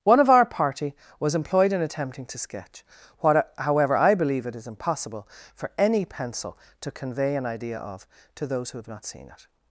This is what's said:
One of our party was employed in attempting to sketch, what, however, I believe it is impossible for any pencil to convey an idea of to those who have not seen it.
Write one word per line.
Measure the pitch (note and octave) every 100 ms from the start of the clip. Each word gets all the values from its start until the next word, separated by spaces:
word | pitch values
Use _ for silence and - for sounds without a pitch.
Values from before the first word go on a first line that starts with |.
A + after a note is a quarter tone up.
One | - B3+
of | C4
our | B3+
party | A#3+ - D3 - D3 - - _
was | D3+
employed | D#3+ D3+ F#3 F#3+
in | F#3+
attempting | D#3 - C3 B2+
to | B2 A#2+
sketch, | - G2+ - - _ - - _
what, | D#3 D3+ - -
however, | C#3 D3 C#3
I | B2 E3
believe | G3+ D3 C3+ B2
it |
is | A#2 A#2
impossible | G#2+ - D3+ A2+ G#2+ - - -
for | - - -
any | G#3 A3+
pencil | F3+ - B2 A2 G2 - - _
to | D3
convey | - C3+ B2+ C#3
an | C#3+
idea | B2+ A#2 A#2 A2+
of | G#2 F#2+ - _ _
to | - C3+
those | C3 B2
who | B2+
have | A2+
not | G#2+
seen | - - C2
it. | - _ _ _